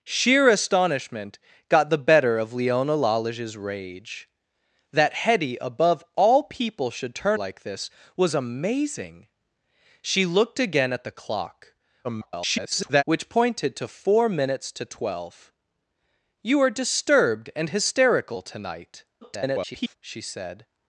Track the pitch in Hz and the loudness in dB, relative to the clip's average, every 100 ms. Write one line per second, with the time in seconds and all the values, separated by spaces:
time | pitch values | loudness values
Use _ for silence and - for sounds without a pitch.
0 | - - 240 269 269 208 - 190 180 135 | -6 -2 4 6 6 6 4 2 2 0
1 | - 113 101 - _ _ _ 160 151 156 | -4 -10 -10 -14 _ _ _ 4 4 0
2 | 131 156 127 113 110 123 123 123 139 151 | 6 6 6 0 -2 -2 0 2 0 2
3 | 117 113 113 117 113 107 101 101 92 90 | 2 2 -2 -6 -10 -8 -8 -6 -10 -14
4 | 107 - - _ _ _ _ _ _ 139 | -14 -16 -18 _ _ _ _ _ _ 0
5 | 151 - 214 226 143 120 127 120 170 160 | 0 0 0 0 0 -4 -8 0 2 2
6 | _ - 202 262 - - 226 - 123 - | _ 2 4 4 2 -6 -6 -2 -6 -4
7 | 123 - 196 214 95 - 107 98 - _ | -10 -4 -2 -2 -4 -10 -12 -10 -12 _
8 | - - 180 143 123 123 180 269 294 - | -16 0 0 0 -4 -6 -4 -2 -4 -6
9 | 90 85 _ _ _ _ _ _ _ _ | -12 -16 _ _ _ _ _ _ _ _
10 | - 190 185 175 233 - 240 147 131 123 | -4 0 2 2 2 0 0 2 0 -2
11 | - - - 104 85 _ - _ _ _ | -8 -14 -6 -6 -6 _ -20 _ _ _
12 | 123 113 - 87 87 - 95 - - 139 | -10 -8 -10 -8 -4 -4 -4 -6 0 0
13 | 143 160 - 233 240 226 143 - 123 - | 2 -2 0 0 0 0 -6 -6 -12 -6
14 | - 214 233 170 135 135 - - 117 - | 2 2 2 0 -2 -4 -8 -12 -12 -6
15 | 110 87 87 - _ _ _ _ _ _ | -6 -4 -10 -16 _ _ _ _ _ _
16 | _ _ _ _ 214 285 262 214 254 - | _ _ _ _ 0 2 2 0 -4 -4
17 | - 277 147 110 110 - 160 202 - - | 4 4 4 0 -6 -6 -4 -2 -2 2
18 | 262 160 - 98 - 107 95 85 87 - | 4 2 -2 -10 -10 -12 -10 -12 -14 -20
19 | _ _ - 104 131 131 90 127 247 _ | _ _ -16 -8 -4 -4 -4 -8 -10 _
20 | - 117 - 107 90 92 - _ | -16 -14 -12 -10 -12 -14 -20 _